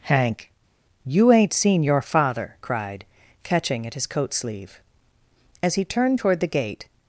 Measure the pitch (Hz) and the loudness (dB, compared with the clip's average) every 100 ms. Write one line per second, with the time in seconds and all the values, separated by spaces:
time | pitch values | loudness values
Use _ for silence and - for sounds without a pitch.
0 | - 139 123 107 - _ _ _ _ _ | 2 0 2 -4 -12 _ _ _ _ _
1 | 127 156 233 226 208 - 208 185 147 143 | -2 4 6 6 4 2 2 2 2 0
2 | - 165 139 117 95 _ - 117 101 98 | 2 0 0 -2 -10 _ -6 -6 -6 -10
3 | - _ _ _ - 175 - 120 117 135 | -16 _ _ _ -2 -2 0 -6 -6 -8
4 | - 151 135 - 120 104 95 - _ _ | -6 -4 -4 -4 -6 -8 -12 -18 _ _
5 | _ _ _ _ _ _ 180 196 190 233 | _ _ _ _ _ _ -2 -2 -4 0
6 | 254 262 196 175 165 147 110 - - _ | 0 2 0 0 0 -2 -4 -10 -18 _